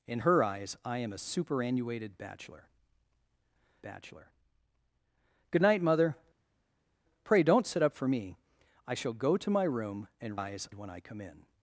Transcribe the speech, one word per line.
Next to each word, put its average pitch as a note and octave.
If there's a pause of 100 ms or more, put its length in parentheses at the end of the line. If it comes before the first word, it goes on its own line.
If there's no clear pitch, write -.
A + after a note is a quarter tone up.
In A#2+
her D#3+
eyes G2+
I B2
am A2+
a F#2+
superannuated A#2+
bachelor - (1120)
bachelor. G2 (1200)
Good E3+
night, G3+
mother. D#3+ (1080)
Pray D#3+
don't E3
sit E3
up D3
for -
me. G#2+ (500)
I B2+
shall B2
go C3+
to G3+
my G3
room G#2+ (100)
and G#2
eyes G2
when G2+
I F2
come G#2
in." D#2+ (160)